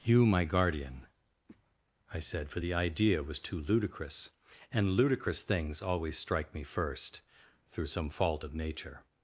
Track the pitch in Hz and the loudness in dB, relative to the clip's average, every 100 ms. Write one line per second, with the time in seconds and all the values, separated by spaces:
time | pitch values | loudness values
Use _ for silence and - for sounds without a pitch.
0 | 113 120 117 92 82 90 90 76 67 65 | 6 6 6 4 4 4 2 0 -8 -12
1 | - _ _ _ _ - _ _ _ _ | -16 _ _ _ _ -20 _ _ _ _
2 | _ 85 - 85 73 - 87 87 87 80 | _ -8 -4 -6 -4 -4 -2 0 0 4
3 | 107 85 73 73 - 87 76 113 104 - | 4 4 0 -8 -6 -6 2 2 2 -6
4 | 71 - - _ _ - - 120 98 95 | -10 -10 -12 _ _ -20 -4 0 2 4
5 | 139 131 - 85 - 92 78 76 95 90 | 4 2 0 -4 0 0 0 -4 -2 -2
6 | 82 78 - 85 78 85 73 - 78 65 | -2 -6 -2 -2 -2 -10 -6 -4 -2 -4
7 | - - _ _ - _ _ - 76 87 | -10 -12 _ _ -20 _ _ -6 -4 -4
8 | 78 - 90 76 73 78 80 78 71 - | -4 0 0 0 -6 -6 -6 -6 -12 -16
9 | _ _ | _ _